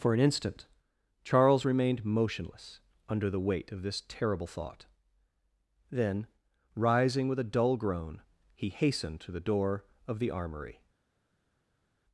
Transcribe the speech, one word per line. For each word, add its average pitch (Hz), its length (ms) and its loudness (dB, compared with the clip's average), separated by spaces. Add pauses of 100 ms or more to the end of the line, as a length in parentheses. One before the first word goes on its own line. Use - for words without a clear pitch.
For 117 140 2
an 117 40 2
instant 135 460 2 (580)
Charles 131 440 4
remained 127 400 2
motionless 107 720 -2 (300)
under 107 200 0
the 95 160 -2
weight 95 240 0
of 95 120 -10
this 98 260 -6
terrible 98 400 -2
thought. - 380 -10 (1040)
Then, 107 380 -2 (460)
rising 123 540 2
with 131 120 0
a 110 120 -4
dull 123 240 4
groan, 87 460 -4 (340)
he 104 140 -4
hastened 92 500 -2
to - 120 -14
the 87 140 -8
door 101 380 0 (240)
of 107 120 -6
the 117 100 -2
armory. 76 540 -8 (1300)